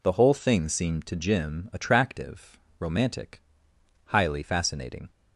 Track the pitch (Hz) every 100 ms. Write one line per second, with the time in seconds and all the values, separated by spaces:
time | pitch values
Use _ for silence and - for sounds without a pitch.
0 | 98 90 127 143 - 107 78 - 87 80
1 | - 87 85 104 76 78 95 90 - 120
2 | 131 - 67 - - - _ _ 82 80
3 | 131 - - - _ _ _ _ _ _
4 | _ 107 85 71 73 87 90 73 62 -
5 | - _ _